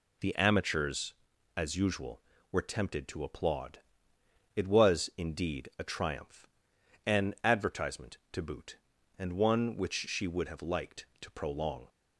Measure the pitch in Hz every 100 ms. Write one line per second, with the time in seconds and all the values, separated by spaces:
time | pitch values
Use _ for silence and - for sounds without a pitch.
0 | _ _ 98 - 101 101 - 80 73 69
1 | - _ _ _ _ - 80 87 98 85
2 | 62 - _ _ _ 92 - - 98 -
3 | 67 78 71 - 87 71 65 - _ _
4 | _ _ _ _ _ - 92 107 104 85
5 | - - 82 78 87 67 - - - -
6 | 85 67 - - - _ _ _ _ _
7 | - 104 98 - 113 113 98 - 73 -
8 | 60 - _ - 78 73 - - _ _
9 | _ - 92 87 110 113 117 104 90 -
10 | - - 95 87 80 80 85 87 71 -
11 | - _ - - 78 71 78 62 - _
12 | _